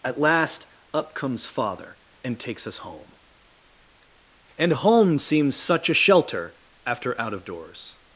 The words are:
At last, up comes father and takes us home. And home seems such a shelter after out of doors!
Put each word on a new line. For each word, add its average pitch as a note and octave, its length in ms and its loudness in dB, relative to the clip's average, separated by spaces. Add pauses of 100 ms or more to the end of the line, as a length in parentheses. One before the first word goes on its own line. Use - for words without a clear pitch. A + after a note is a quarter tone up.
At C3 160 -4
last, D#3 460 2 (280)
up D3+ 200 -4
comes C3 320 -4
father F#2+ 520 -6 (260)
and A#2 160 -6
takes - 260 -6
us G#2 120 -8
home. - 340 -16 (1500)
And E3 160 2
home F#3 460 4
seems D3 360 2
such - 340 0
a D#3+ 60 2
shelter D3 600 2 (300)
after B2 340 -6
out A2+ 140 -6
of F#2 120 -12
doors! F2 500 -14 (200)